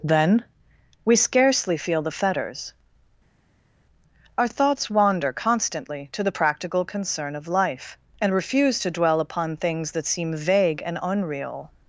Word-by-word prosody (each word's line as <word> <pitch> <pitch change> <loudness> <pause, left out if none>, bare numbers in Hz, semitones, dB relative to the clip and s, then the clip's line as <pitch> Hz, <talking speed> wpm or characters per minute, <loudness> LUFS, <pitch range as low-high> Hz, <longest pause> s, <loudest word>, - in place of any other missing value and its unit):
Then, 160 +9 +4 0.6
we 235 - +6
scarcely 255 -6 +4
feel 160 +1 -1
the 160 +1 -4
fetters. 190 +3 -3 1.6
Our 240 0 +2
thoughts 280 0 0
wander 200 -10 +3
constantly 155 - -2
to 205 - -3
the 195 -2 0
practical 175 +3 0
concern 170 -7 -4
of 150 +2 -10
life, 185 -6 -1 0.2
and 200 -2 +2
refuse 260 +8 +2
to 180 - -1
dwell 165 -1 +2
upon 160 0 -4
things 160 -2 -3
that 160 -3 -4
seem 165 -3 -1
vague 175 +1 +2
and 170 - -5
unreal. 180 -7 -5
175 Hz, 135 wpm, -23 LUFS, 160-205 Hz, 1.6 s, we